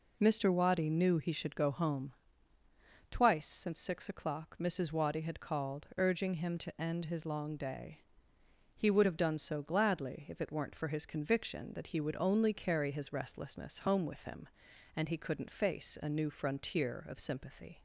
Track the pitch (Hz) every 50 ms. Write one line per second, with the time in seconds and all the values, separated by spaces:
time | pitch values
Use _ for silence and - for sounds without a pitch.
0 | _ _ _ _ 208 220 220 - - 196 180 175 180 180 185 175 156 156 156 165
1 | 180 185 175 160 - - 151 - - 151 - - 151 143 135 - 170 156 143 135
2 | 131 139 - _ _ _ _ _ _ _ _ _ _ _ _ _ - - - -
3 | - _ - - 247 226 175 156 - - - - - 175 160 - - - 175 -
4 | - - 190 - - 160 143 156 160 - - - 170 175 - - 175 147 151 160
5 | 156 147 151 160 156 160 160 - - - 160 147 139 135 135 147 - - - -
6 | 185 185 180 175 196 185 185 151 175 175 170 165 - 180 - - 160 165 165 170
7 | 170 151 170 160 156 160 151 151 147 151 156 143 147 135 131 120 - - 156 -
8 | _ _ _ - _ _ _ _ _ _ - _ _ _ _ - - 214 196 202
9 | 208 196 165 165 175 160 156 156 - - 156 147 139 - 160 196 220 214 185 -
10 | 139 127 - 147 147 - - - 170 - 151 156 143 - - - 160 147 151 151
11 | - - - 156 147 - 139 139 - - - 73 - - - - 156 - - 160
12 | 147 151 - - 175 185 202 220 220 220 208 - - 185 170 156 147 143 135 151
13 | 143 - - 135 131 - - - - 139 - - - - - - - 190 196 196
14 | 170 147 - - - - - - - - _ _ - - - - - - - -
15 | 156 151 165 156 - - 156 135 - - - - 214 190 - - - - - -
16 | - 151 147 156 156 151 - - - 139 139 135 - - - 170 139 120 120 -
17 | - - 143 - - - 135 131 - 135 - - 143 - - -